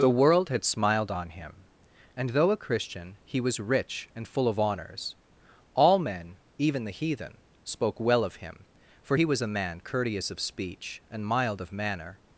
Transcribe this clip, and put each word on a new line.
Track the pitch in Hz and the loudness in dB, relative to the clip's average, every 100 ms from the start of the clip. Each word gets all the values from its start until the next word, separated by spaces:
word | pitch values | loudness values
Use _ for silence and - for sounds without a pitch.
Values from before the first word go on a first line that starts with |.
The | 131 123 | 6 6
world | 143 175 185 | 6 6 2
had | 123 | -2
smiled | - - 104 107 104 | -2 2 2 2 0
on | 92 87 | -4 -6
him, | 82 76 - - _ _ - - | -12 -14 -16 -20 _ _ -20 -16
and | - 127 | -6 0
though | 127 175 | 2 2
a | 214 | 2
Christian, | - 117 - 92 87 101 | 0 -2 -2 -10 -14 -18
he | - 131 | -6 -2
was | 123 117 | 0 -2
rich | 104 127 - - - | 0 0 0 -10 -10
and | 117 113 | -12 -6
full | 139 123 | 0 0
of | 104 | 2
honors. | 107 95 80 - - - _ _ - - _ | 0 0 -8 -12 -12 -14 _ _ -20 -20 _
All | - 156 196 | 4 6 6
men, | 139 90 85 90 _ - | 2 -6 -12 -18 _ 0
even | 151 139 | 0 0
the | 107 92 | -6 -4
heathen, | 160 143 71 - _ _ | -4 -4 -6 -14 _ _
spoke | - - 110 - | -14 -2 -2 0
well | 113 120 | 2 4
of | 98 - | 2 -6
him, | 82 - - _ - - | -16 -16 -20 _ -20 -20
for | - | 0
he | - | 2
was | 165 127 | 4 2
a | 110 | 0
man | 104 92 85 | -2 -2 -6
courteous | - 127 120 101 - | -4 -2 0 -2 -4
of | - | -6
speech | - - 92 87 - - _ | -8 -6 -8 -8 -12 -14 _
and | 110 104 | -8 -2
mild | 120 123 98 | 0 0 -4
of | 90 | -6
manner. | 101 104 95 82 98 _ | -4 -4 -4 -10 -16 _